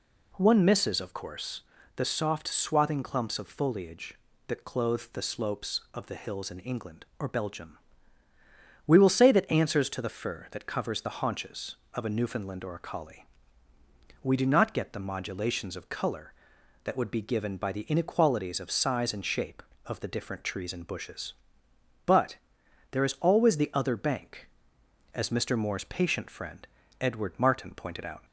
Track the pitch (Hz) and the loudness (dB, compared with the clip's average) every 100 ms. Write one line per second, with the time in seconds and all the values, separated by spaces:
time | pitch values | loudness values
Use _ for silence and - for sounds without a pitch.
0 | _ _ _ - 190 233 175 208 - 92 | _ _ _ 2 6 8 8 6 2 -2
1 | 92 - 78 76 - - _ _ - - | -6 -10 -10 -10 -10 -12 _ _ -18 -4
2 | 127 - 156 156 - - - 151 147 147 | -4 0 0 0 -2 -6 2 2 2 0
3 | 123 131 113 - 98 - 143 107 85 85 | -2 -4 -4 -6 -10 -2 -2 -2 -8 -12
4 | - - _ _ - - - 127 117 117 | -16 -16 _ _ -8 -8 -4 0 2 0
5 | - - - - 107 101 - - _ - | -4 -8 -6 -4 -4 -4 -6 -8 _ -14
6 | - 95 - 98 95 92 113 123 90 80 | -10 -10 -6 -6 -8 -10 -6 -6 -8 -18
7 | - _ 139 120 104 - 82 - _ _ | -20 _ -4 -4 -4 -8 -16 -18 _ _
8 | _ _ _ _ _ - - - - 170 | _ _ _ _ _ -20 -20 -12 6 8
9 | 196 - 254 202 - 160 160 151 131 - | 8 8 8 8 4 2 4 2 0 -4
10 | 110 - 104 85 - 110 - - 113 107 | -6 -6 -8 -8 -10 -12 -6 -4 -4 -6
11 | 107 - 127 104 - - - - _ - | -6 -2 -2 -2 -8 -12 -14 -16 _ -6
12 | 110 107 120 113 98 92 95 85 - 90 | -2 0 0 -2 -6 -8 -8 -10 -10 -10
13 | 76 - - _ _ _ _ _ _ _ | -10 -16 -20 _ _ _ _ _ _ _
14 | - - 131 131 135 143 - - 98 - | -20 -8 0 2 4 4 4 0 -4 -8
15 | 98 95 95 95 113 - 95 90 - - | -6 -6 -6 -4 -2 -2 -6 -10 -10 -4
16 | 185 85 80 _ _ _ _ _ - 123 | -4 -4 -12 _ _ _ _ _ -8 -4
17 | 110 117 101 117 101 95 101 101 - 156 | -2 -2 -2 -2 -2 -4 -4 -4 0 0
18 | 160 - 160 117 92 87 90 - 139 123 | 0 4 4 4 -4 -8 -6 -2 0 0
19 | 120 104 - - 90 - - _ - - | -2 -4 -4 -4 -4 -8 -20 _ -10 -8
20 | 95 107 - 95 - 101 90 90 85 92 | -6 -6 -8 -10 -8 -6 -8 -8 -8 -8
21 | - - - - _ _ _ _ _ _ | -8 -12 -14 -14 _ _ _ _ _ _
22 | - 185 - - _ _ _ _ _ 131 | 4 6 4 -10 _ _ _ _ _ 0
23 | 135 - 175 208 233 151 147 143 131 113 | 0 2 4 6 6 4 2 2 0 0
24 | 151 123 - - - _ _ _ _ _ | -2 -2 -8 -20 -20 _ _ _ _ _
25 | _ - 107 117 - 120 104 95 - - | _ -6 -2 -2 0 0 0 -2 -6 -2
26 | 180 - - - 82 82 - _ _ _ | 0 0 -6 -12 -12 -12 -20 _ _ _
27 | 127 107 101 - 127 123 90 - 87 82 | -4 -2 -6 2 2 2 -6 -10 -10 -8
28 | 85 78 _ | -10 -12 _